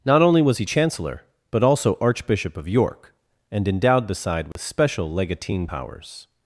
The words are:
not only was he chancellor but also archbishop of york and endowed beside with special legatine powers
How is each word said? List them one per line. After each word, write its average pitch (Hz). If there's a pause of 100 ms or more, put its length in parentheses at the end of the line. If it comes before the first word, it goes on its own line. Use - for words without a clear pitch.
not 147
only 170
was 139
he 104
chancellor 95 (280)
but 113
also 127
archbishop 117
of 82
york - (380)
and 101
endowed 117
beside 85
with -
special 110
legatine 90
powers - (200)